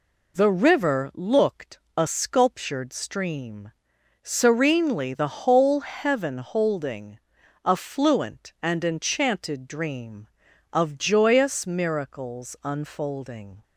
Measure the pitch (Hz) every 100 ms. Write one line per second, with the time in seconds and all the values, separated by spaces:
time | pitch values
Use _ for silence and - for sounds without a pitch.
0 | _ _ _ - 208 180 269 349 170 135
1 | 135 - 185 269 190 _ - - _ -
2 | 160 - - 262 247 - - 135 127 -
3 | - 202 185 147 120 104 104 _ _ _
4 | _ _ - - 240 233 277 330 330 185
5 | 131 131 147 - - 254 269 285 - -
6 | 294 269 165 127 123 226 220 196 143 107
7 | 104 104 _ _ _ _ 165 180 - -
8 | 294 254 113 - - _ 160 170 170 160
9 | - - 277 202 - 139 131 151 160 131
10 | 113 107 107 _ _ _ _ 160 165 143
11 | - 214 220 254 269 - 180 175 170 156
12 | 135 - 127 123 123 - 139 143 147 -
13 | 147 139 131 113 101 95 _